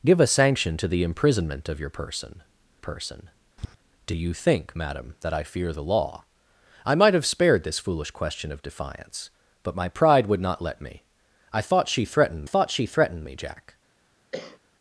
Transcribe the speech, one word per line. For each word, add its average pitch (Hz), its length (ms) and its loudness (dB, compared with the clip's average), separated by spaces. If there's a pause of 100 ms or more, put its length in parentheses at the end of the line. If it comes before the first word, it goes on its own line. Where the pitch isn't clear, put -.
Give 175 160 6
a 151 60 8
sanction 127 520 2
to 95 100 -2
the 87 160 2
imprisonment 85 640 0
of 73 100 -6
your 73 120 -8
person - 500 -10 (400)
person! - 480 -12 (760)
Do 85 120 -4
you 85 160 -2
think, 107 420 0
Madam, 71 460 -8
that 80 120 -4
I 78 120 -2
fear 87 280 -4
the 73 100 -8
law? 87 420 -2 (600)
I 139 100 2
might 196 200 6
have 156 100 2
spared 147 380 4
this 87 160 -4
foolish 80 320 -4
question - 400 -6
of 73 120 -10
defiance: - 680 -12 (320)
but 87 140 -4
my 90 100 -2
pride 139 400 4
would 101 140 2
not 92 200 -2
let 82 200 -6
me. - 240 -14 (480)
I 110 80 0
thought 185 260 2
she - 180 -2
threatened 85 400 0
thought 190 240 0
she 120 180 -2
threatened 87 380 0
me, 69 120 -12
Jack. - 400 -14 (1080)